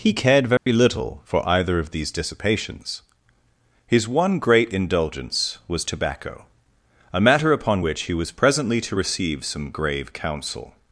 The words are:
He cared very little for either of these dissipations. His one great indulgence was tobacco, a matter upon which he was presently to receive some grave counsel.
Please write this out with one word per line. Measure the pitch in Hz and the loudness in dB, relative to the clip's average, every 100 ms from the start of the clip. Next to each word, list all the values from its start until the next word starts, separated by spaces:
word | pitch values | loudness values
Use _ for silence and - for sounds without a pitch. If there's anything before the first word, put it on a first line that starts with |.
He | 110 | 2
cared | 104 127 139 123 | 2 4 4 4
very | 123 - | 2 2
little | 117 123 - 58 - _ | 4 4 2 -6 -10 _
for | 87 - | -2 2
either | 90 90 87 | 2 2 0
of | 76 | -2
these | 82 76 | -6 -6
dissipations. | - 80 - 104 107 - - - - _ _ _ _ _ _ _ _ | -6 -8 -4 -2 -2 -4 -12 -12 -12 _ _ _ _ _ _ _ _
His | _ 120 107 | _ 0 2
one | 135 185 185 | 0 0 0
great | 120 117 117 | 4 4 4
indulgence | 95 90 90 80 67 62 - - - - | -2 0 0 0 -4 -8 -6 -6 -8 -6
was | 85 | -6
tobacco, | - 80 78 69 - - - _ _ _ _ _ _ | -4 -4 -4 -6 -12 -14 -20 _ _ _ _ _ _
a | 90 | 2
matter | 110 147 156 | 4 4 2
upon | 139 - 101 | 0 2 0
which | 82 67 | 0 -4
he | - | -4
was | 82 85 | -4 -4
presently | - 135 143 127 117 | 2 2 2 -2 -2
to | - | -2
receive | 98 90 - 90 71 | -4 -4 -2 -4 -4
some | - 76 71 | -8 -8 -8
grave | 69 76 71 65 | -4 -4 -4 -8
counsel. | - 82 73 - - 64 _ _ | -8 -6 -6 -8 -12 -14 _ _